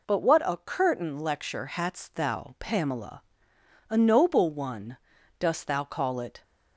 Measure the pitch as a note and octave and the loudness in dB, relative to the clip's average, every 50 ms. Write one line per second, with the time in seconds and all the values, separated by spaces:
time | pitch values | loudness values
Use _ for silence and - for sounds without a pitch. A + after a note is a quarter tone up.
0 | _ - G#3 F3+ A#2+ A#3 D4 D#4+ - - F3+ - _ - - - F#4+ F4+ C#4+ - | _ 0 -2 2 4 6 6 6 4 0 -4 -4 _ -10 -2 0 2 2 2 0
1 | F3 D#3 C#3 C#3+ D#3 D#3+ D3 - - - - A2+ A#2+ C#3 - F3+ E3+ F3+ - - | -4 -6 -6 -4 -4 -4 -4 -4 -6 -8 -8 -8 -8 -6 -4 -4 -4 -4 -6 -8
2 | - - _ - D#3 C3 A2+ G2 - - - _ - - A#3 G3 D#3 C#3 C3 A#2+ | -18 -12 _ -4 -2 -2 -2 -4 -8 -14 -14 _ -6 -2 -2 0 0 -2 -4 -4
3 | G2+ E2 - - _ _ _ _ _ _ _ _ _ _ _ _ _ _ A3+ A3+ | -8 -12 -14 -18 _ _ _ _ _ _ _ _ _ _ _ _ _ _ 2 4
4 | A3+ A3+ A3 B3 E4+ F4 - B3 F3+ D#3+ D3+ D3 C#3 C3 A#2+ G#2+ G2+ A2+ B2+ _ | 6 6 8 6 6 6 4 2 2 2 -2 -4 -6 -6 -8 -8 -10 -14 -14 _
5 | _ _ _ _ _ _ _ _ - E3 D#3+ - - - C#3+ C#3 C#3+ _ - - | _ _ _ _ _ _ _ _ -2 -2 -2 -2 -4 -4 -4 -4 -4 _ -4 -4
6 | C#3+ B2+ B2+ B2 A#2+ A#2+ _ - _ _ _ _ _ _ _ | -2 -2 -2 -4 -8 -8 _ -18 _ _ _ _ _ _ _